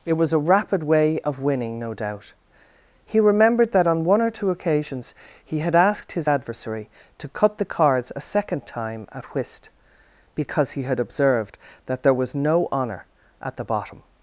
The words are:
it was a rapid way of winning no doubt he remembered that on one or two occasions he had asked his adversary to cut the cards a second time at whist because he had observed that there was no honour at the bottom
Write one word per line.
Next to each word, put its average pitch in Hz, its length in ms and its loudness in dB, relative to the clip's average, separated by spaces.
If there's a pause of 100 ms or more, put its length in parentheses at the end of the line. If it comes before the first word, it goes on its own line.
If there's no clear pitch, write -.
it 165 100 0
was 160 200 2
a 160 60 4
rapid 185 420 2
way 156 380 2
of 135 240 -4
winning 123 340 -2
no 117 160 -6
doubt 104 400 -8 (720)
he - 140 2
remembered 220 520 4
that 185 140 4
on 165 180 2
one 196 180 4
or 226 100 0
two 202 180 -4
occasions 151 640 -2 (320)
he 156 140 -4
had 160 160 -2
asked 196 380 2
his 151 160 0
adversary 117 640 -2 (280)
to - 100 -10
cut 208 300 0
the 196 80 -2
cards 135 500 2
a 143 60 -6
second 190 440 -2
time 113 460 -8
at - 240 -14
whist - 360 -4 (640)
because 147 380 -2
he 139 100 -6
had 127 180 -2
observed 120 580 0 (280)
that 127 160 -6
there 135 120 4
was 127 180 -2
no 151 380 0
honour 120 360 -4 (340)
at - 160 -10
the 120 80 -8
bottom 107 380 -6 (200)